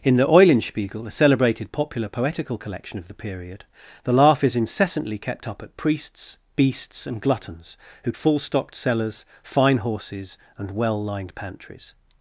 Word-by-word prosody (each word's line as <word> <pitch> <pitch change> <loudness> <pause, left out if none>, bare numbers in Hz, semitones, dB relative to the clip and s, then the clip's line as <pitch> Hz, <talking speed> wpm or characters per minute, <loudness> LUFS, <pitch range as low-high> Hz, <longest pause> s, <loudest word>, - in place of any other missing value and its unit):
In 130 -2 +4
the 130 - +5
"Eulenspiegel," 115 - +5
a 110 - -10
celebrated 130 -5 +3
popular 150 -8 -4
poetical 135 +1 -4
collection 105 0 -10
of 90 -4 -12
the 105 - -16
period, 95 -2 -12 0.4
the 125 - -1
laugh 145 +3 +6
is 130 -3 +3
incessantly 120 - 0
kept - - -8
up - - -9
at - - -17
priests, 155 -1 -4 0.2
beasts, 135 -3 0
and - - -8
gluttons, 85 -2 -3 0.3
who 120 - -2
full 155 -1 +1
stocked 140 -1 -3
cellars, 110 -4 -2 0.2
fine 135 -1 +3
horses, 100 -5 -7 0.2
and 100 -1 -9
well 110 0 -2
lined 100 -4 -7
pantries. - - -13
120 Hz, 155 wpm, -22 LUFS, 105-140 Hz, 0.4 s, laugh